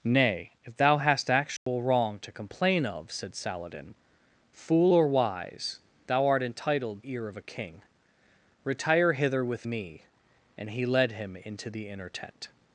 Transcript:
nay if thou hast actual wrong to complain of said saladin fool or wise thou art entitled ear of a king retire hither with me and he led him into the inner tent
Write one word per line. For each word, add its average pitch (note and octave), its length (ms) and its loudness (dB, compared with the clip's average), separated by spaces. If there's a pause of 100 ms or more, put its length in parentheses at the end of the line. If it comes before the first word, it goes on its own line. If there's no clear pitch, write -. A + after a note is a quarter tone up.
nay A#2 500 2 (100)
if - 140 -16
thou D3 200 6
hast C#3+ 320 0
actual B2+ 540 0
wrong A#2+ 380 2
to - 100 -14
complain E3+ 560 -2
of E2+ 240 -10
said - 240 -10
saladin E2+ 580 -10 (580)
fool E3+ 420 4
or E3+ 140 6
wise A#2 720 0 (280)
thou C3 180 2
art C3+ 160 4
entitled A#2+ 640 -2
ear B2 260 -6
of G2+ 80 -12
a G2 100 -14
king F#2+ 360 -12 (800)
retire D#3+ 480 2
hither C3 320 2
with A#2+ 220 -4
me G#2 420 -6 (500)
and G#2+ 140 -8
he B2 160 -2
led B2+ 240 4
him G#2 260 -8
into G#2 360 -10
the G#2+ 160 -8
inner G2 220 -10
tent - 380 -14 (260)